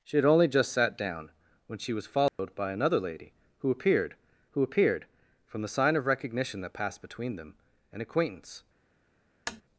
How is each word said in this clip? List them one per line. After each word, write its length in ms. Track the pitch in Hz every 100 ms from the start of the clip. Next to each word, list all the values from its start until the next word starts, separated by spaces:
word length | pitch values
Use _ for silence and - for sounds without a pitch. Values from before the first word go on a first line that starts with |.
She 140 | - 147
had 80 |
only 220 | 135 160 165
just 240 | 135 123
sat 260 | - 117 98
down, 340 | 101 82 78 _ _ _ -
when 120 | 110
she 140 | -
was 120 | 110
followed 480 | - 139 143 - 95
by 160 | - 98
another 280 | 98 147 165
lady, 340 | 90 80 - _ _ _
who 120 | 135
appeared 440 | 123 190 139 80 - _ _ _
who 120 | 143
appeared, 420 | 131 - 165 85 - _ _ _ _
from 160 | 110
the 60 | 107
sign 280 | - 135 156
of 100 | 131
recognition 560 | 131 127 117 127 101
that 120 | 90
passed 280 | - 104 -
between 340 | - - 123 95
them, 200 | 78 - _ _ _
an 100 | 107
acquaintance. 600 | 113 160 156 90 - - _ _ _ _ _ _ _ _ - - _